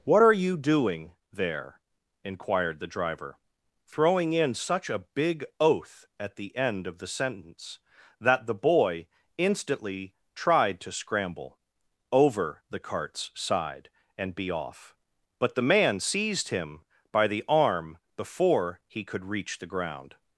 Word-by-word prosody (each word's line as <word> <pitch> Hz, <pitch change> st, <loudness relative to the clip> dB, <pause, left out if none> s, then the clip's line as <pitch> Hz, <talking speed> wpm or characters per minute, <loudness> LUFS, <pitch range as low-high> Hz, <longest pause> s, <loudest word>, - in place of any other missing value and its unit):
"What 215 Hz, -, +7 dB
are 225 Hz, -1 st, +11 dB
you 185 Hz, -3 st, +1 dB
doing 135 Hz, -, +1 dB, 0.2 s
there?" -, -, -5 dB, 0.4 s
inquired 90 Hz, -4 st, -2 dB
the -, -, -8 dB
driver, -, -, -6 dB, 0.5 s
throwing 165 Hz, +1 st, +2 dB
in 160 Hz, -7 st, +2 dB
such 180 Hz, -, -2 dB
a 90 Hz, -, -4 dB
big 155 Hz, -, -2 dB, 0.2 s
oath 155 Hz, -, +2 dB
at 100 Hz, -1 st, -9 dB
the 100 Hz, +2 st, -11 dB
end 115 Hz, -9 st, -1 dB
of 90 Hz, -2 st, -10 dB
the 95 Hz, -, -10 dB
sentence, 95 Hz, -7 st, -6 dB, 0.4 s
that 125 Hz, -3 st, +4 dB
the 115 Hz, -, -2 dB
boy 85 Hz, -4 st, +2 dB, 0.3 s
instantly 110 Hz, -, -2 dB, 0.2 s
tried -, -, +3 dB
to -, -, -12 dB
scramble 100 Hz, -5 st, -4 dB, 0.6 s
"over 135 Hz, -4 st, +3 dB
the -, -, -8 dB
cart's -, -, -6 dB
side -, -, -3 dB, 0.3 s
and 95 Hz, -3 st, -6 dB
be 95 Hz, -2 st, -4 dB
off. -, -, -9 dB, 0.5 s
But -, -, 0 dB
the -, -, +1 dB
man -, -, +6 dB
seized 200 Hz, -, 0 dB
him 80 Hz, -2 st, -5 dB, 0.3 s
by 110 Hz, -1 st, +4 dB
the 105 Hz, +1 st, -2 dB
arm 85 Hz, -, +3 dB, 0.2 s
before 160 Hz, -, +1 dB
he 110 Hz, -, -8 dB
could 95 Hz, -1 st, -8 dB
reach 100 Hz, 0 st, -5 dB
the 95 Hz, -, -11 dB
ground. 85 Hz, -7 st, -7 dB
105 Hz, 140 wpm, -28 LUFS, 90-155 Hz, 0.6 s, are